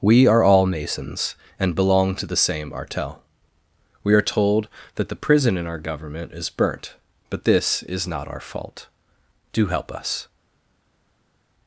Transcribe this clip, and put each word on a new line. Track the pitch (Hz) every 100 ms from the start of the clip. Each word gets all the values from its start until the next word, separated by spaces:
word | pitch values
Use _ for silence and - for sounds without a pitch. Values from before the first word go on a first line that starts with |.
"We | 104 120
are | 123 113
all | 98 98
masons, | 95 82 - - - 85 - - _ _
and | 95 80
belong | 95 95 95 95
to | 85
the | 87
same | - 78 76
artel. | 67 - - 71 - _ _ _ _ _ _ _ _
We | 104
are | 104
told | - - 101 107 107 - - -
that | 104
the | -
prison | - 151 131 90
in | 85
our | 82
government | 82 76 76 76 85
is | 82 -
burnt, | - 98 - - - _ _ _
but | 95
this | - 95 - -
is | - 92 85
not | 76 73
our | -
fault. | - - - - - _ _ _ _ _ _
Do | 110 98
help | 80 -
us." | - - - - _ _ _ _ _ _ _ _ _ _ _ _ _